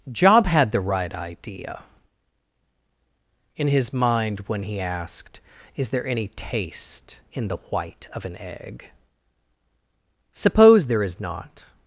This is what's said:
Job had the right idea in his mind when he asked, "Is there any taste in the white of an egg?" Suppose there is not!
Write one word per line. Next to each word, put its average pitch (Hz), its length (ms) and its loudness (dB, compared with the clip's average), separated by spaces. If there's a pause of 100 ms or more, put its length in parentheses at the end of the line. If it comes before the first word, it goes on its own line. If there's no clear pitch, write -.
Job 202 380 6
had 151 240 4
the 104 100 0
right 92 320 -2
idea 90 720 -12 (1700)
in 147 120 -2
his 139 260 0
mind 117 540 0
when 104 160 -4
he 104 160 -6
asked, 90 640 -8 (340)
"Is 135 140 -4
there 127 180 -4
any 117 220 -4
taste - 920 -8 (140)
in 117 140 -4
the 92 100 -4 (120)
white 87 440 -6
of - 100 -10
an 92 140 -10
egg?" 92 560 -14 (1400)
Suppose 220 540 8
there 113 160 0
is 92 180 -4
not! 85 440 -10 (220)